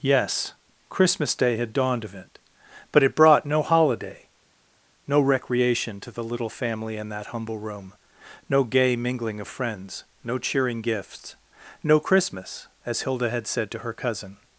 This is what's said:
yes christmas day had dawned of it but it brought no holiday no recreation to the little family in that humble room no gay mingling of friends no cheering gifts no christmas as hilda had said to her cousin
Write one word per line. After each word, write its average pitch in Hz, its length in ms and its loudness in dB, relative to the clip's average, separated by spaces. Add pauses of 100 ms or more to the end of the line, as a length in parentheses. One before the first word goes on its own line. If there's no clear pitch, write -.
yes 131 520 0 (340)
christmas 180 460 2
day 123 220 2
had 113 160 -4
dawned 127 300 0
of 98 120 -12
it 92 240 -18 (520)
but 143 120 8
it 131 120 2
brought 156 300 8
no 151 160 0
holiday 135 640 2 (840)
no 139 100 4
recreation 123 840 2
to - 100 -14
the 120 100 -8
little 113 280 -4
family 110 480 -4
in 107 100 -8
that 104 200 -8
humble 113 300 -6
room 104 360 -10 (560)
no 139 140 4
gay 127 300 2
mingling 120 460 -4
of 101 80 -10
friends 101 560 -8 (180)
no 120 160 -4
cheering 123 440 -2
gifts - 540 -6 (460)
no 151 160 6
christmas - 680 -2 (160)
as 117 180 -4
hilda 127 280 -2
had 117 160 -4
said 110 240 -2
to 110 80 -8
her 113 160 -8
cousin 104 420 -6 (240)